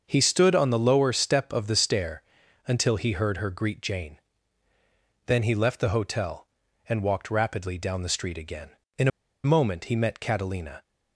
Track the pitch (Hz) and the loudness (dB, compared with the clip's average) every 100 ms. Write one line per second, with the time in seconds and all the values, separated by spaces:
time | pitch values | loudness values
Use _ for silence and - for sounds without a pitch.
0 | _ 139 - - 185 180 139 117 120 139 | _ 2 2 4 4 6 2 4 4 4
1 | 135 117 - 139 - 123 107 110 - 110 | 4 0 0 0 0 -6 0 0 2 0
2 | 82 78 _ _ _ _ - 120 127 107 | -2 -8 _ _ _ _ -4 0 2 0
3 | 120 90 104 95 104 92 110 - - 95 | -2 0 -2 0 -4 -2 -4 -4 -6 -6
4 | 78 76 _ _ _ _ _ _ _ _ | -8 -16 _ _ _ _ _ _ _ _
5 | _ _ - 123 110 107 113 - 113 113 | _ _ 0 0 2 2 2 0 0 0
6 | 104 - 90 73 _ _ _ _ - 113 | -2 -4 -6 -8 _ _ _ _ -6 -2
7 | 101 95 - 107 110 104 92 90 95 92 | 0 -2 -2 0 0 -2 -6 -4 -4 -4
8 | 87 - 92 80 78 76 76 _ _ - | -4 -4 -4 -8 -10 -12 -14 _ _ 0
9 | 135 _ _ _ 139 160 117 87 - 113 | 0 _ _ _ 2 2 2 -2 -4 -2
10 | 113 - - 107 95 95 78 - _ _ | -2 -2 -4 -4 -4 -6 -10 -14 _ _
11 | _ | _